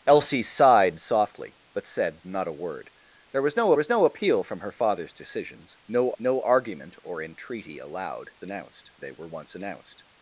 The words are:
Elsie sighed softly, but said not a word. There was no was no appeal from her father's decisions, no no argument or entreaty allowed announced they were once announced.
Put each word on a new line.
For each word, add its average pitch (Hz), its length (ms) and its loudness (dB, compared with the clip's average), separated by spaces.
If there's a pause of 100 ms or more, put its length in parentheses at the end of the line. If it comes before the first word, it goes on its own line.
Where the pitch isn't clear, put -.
Elsie 143 340 6
sighed 104 580 6
softly, - 580 -2 (160)
but 101 120 -6
said 85 380 -4
not 92 240 -6
a 82 60 -8
word. 76 380 -10 (400)
There 139 100 0
was 143 160 0
no 220 180 4
was 147 160 2
no 220 160 4
appeal 139 380 2
from 92 180 -8
her 98 100 -8
father's 98 420 -2
decisions, - 760 -12
no 123 300 0
no 127 240 -2
argument 107 600 0
or 82 200 -8
entreaty 80 560 -12
allowed 73 640 -10
announced 92 540 -12
they 69 160 -12
were 80 160 -14
once 80 260 -12
announced. - 500 -14 (180)